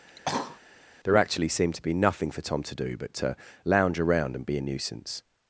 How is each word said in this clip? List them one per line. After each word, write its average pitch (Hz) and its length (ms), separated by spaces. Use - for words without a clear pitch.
There 98 120
actually 87 320
seemed 85 260
to - 80
be 82 100
nothing 90 380
for 78 100
Tom 73 220
to - 120
do 64 220
but - 180
to" 64 220
lounge 92 340
around 82 360
and 65 100
be 73 120
a 69 40
nuisance." 67 640